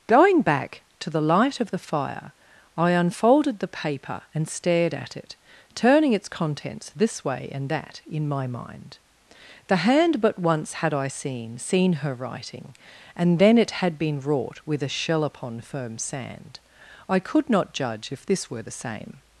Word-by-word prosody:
Going 320 - +8
back 155 - -1 0.2
to - - -7
the 160 -1 -1
light 180 - +3
of 240 - -3
the 190 - -3
fire - - -6 0.4
I 170 +2 +4
unfolded 220 +9 +4
the 190 - -4
paper 150 -6 -7
and 155 0 -3
stared 170 -2 +1
at 140 - -9
it, - - -14 0.4
turning 275 +2 +6
its 200 - -2
contents 150 -4 -6
this 220 +3 0
way 135 -4 -5
and 135 0 -7
that 155 -1 -6
in 155 -2 -5
my 140 -2 -3
mind. 120 -2 -12 0.7
The 195 - +4
hand 285 - +4
but 215 -3 +1
once 165 -3 0
had 160 -2 -1
I 135 -1 -1
seen 125 -4 -8
seen 185 +7 +2
her 150 -3 -4
writing, 125 -1 -11 0.4
and 175 0 +3
then 215 +4 +9
it 220 - +4
had 180 -4 -1
been 155 -3 -2
wrought 140 -2 -3
with 150 -1 -3
a 140 - -3
shell 160 +3 0
upon 125 -5 -7
firm 120 -3 -10
sand. - - -8 0.5
I 190 0 +3
could 310 - 0
not 190 -8 +2
judge 115 -5 -5
if 140 - -11
this 195 -3 -1
were 115 - -9
the - - -14
same. - - -10
165 Hz, 175 wpm, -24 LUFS, 140-195 Hz, 0.7 s, then